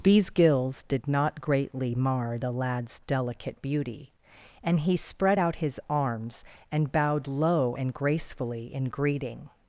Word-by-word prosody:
These 200 0 +7
gills 135 -6 +4
did 135 -1 -3
not 145 +2 +1
greatly 135 -4 0
mar 125 -2 0
the 125 +1 -3
lad's 125 -1 -3
delicate 130 -3 -4
beauty, 140 -4 -4 0.5
and 170 -1 +3
he 180 +4 +2
spread 195 +3 +2
out 170 -3 +2
his 150 -5 -2
arms 120 -6 -1 0.3
and 150 -2 +1
bowed 150 -2 +2
low 140 -3 +2
and 130 0 -3
gracefully 135 -5 -2
in 130 -1 -2
greeting. 140 -3 -3
140 Hz, 140 wpm, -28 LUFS, 125-150 Hz, 0.5 s, These